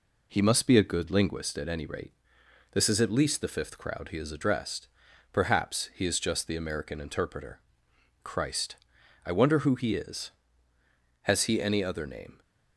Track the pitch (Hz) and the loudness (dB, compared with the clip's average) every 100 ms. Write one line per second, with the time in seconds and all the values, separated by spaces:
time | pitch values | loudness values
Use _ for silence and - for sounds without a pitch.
0 | _ _ _ 101 104 - - 120 95 85 | _ _ _ 2 4 4 8 8 8 -2
1 | 85 95 95 - - - 76 85 73 - | 2 2 2 0 -8 -6 -6 -6 -6 -10
2 | - _ _ _ _ - _ - 107 104 | -12 _ _ _ _ -20 _ 0 2 4
3 | 113 117 147 - 87 - 76 - - - | 2 4 2 0 -4 -6 -6 -8 -8 -8
4 | - 82 76 76 104 85 - - - _ | -8 -8 -8 -4 0 0 -4 -12 -14 _
5 | - - _ - 95 98 - - - - | -20 -20 _ 0 4 2 2 -6 -8 -4
6 | 92 82 - 80 - 80 80 76 - 76 | -2 0 -2 -2 -4 -6 -4 -6 -6 -10
7 | 71 - 87 - 65 - _ _ _ _ | -6 -4 -4 -6 -12 -16 _ _ _ _
8 | _ _ - - 73 - - - _ _ | _ _ -6 -4 -4 -4 -6 -10 _ _
9 | - _ - 90 139 156 139 123 117 85 | -20 _ -4 2 4 4 2 2 0 -2
10 | - - - _ _ _ _ _ _ _ | -4 -12 -12 _ _ _ _ _ _ _
11 | _ _ - 98 - 110 101 104 92 90 | _ _ 0 0 2 0 0 0 -2 -4
12 | 71 57 50 - _ _ _ | -8 -10 -16 -20 _ _ _